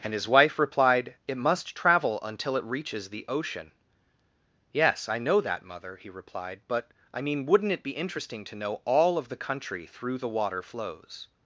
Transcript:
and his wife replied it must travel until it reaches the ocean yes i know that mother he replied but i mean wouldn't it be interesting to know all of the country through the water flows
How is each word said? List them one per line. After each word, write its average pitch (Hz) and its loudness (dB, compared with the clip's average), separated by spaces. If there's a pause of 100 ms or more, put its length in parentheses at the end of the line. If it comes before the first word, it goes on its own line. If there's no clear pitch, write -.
and 107 -4
his 107 -4
wife 135 8
replied 127 4 (120)
it 135 -4
must 151 0
travel 151 4
until 110 -4
it 120 0
reaches 113 -6
the 107 -10
ocean 120 -6 (1000)
yes - 2
i 110 -2
know 160 2
that 101 -4
mother 92 -14
he - -16
replied 92 -10
but 120 -2 (220)
i 127 -6
mean 143 -4
wouldn't 196 4
it 165 -4
be 139 -6
interesting 143 -8
to - -14
know 104 -6
all 165 4
of 127 -6
the 123 -8
country 101 -6
through 123 -6
the 127 -6
water 104 -2
flows 92 -10 (180)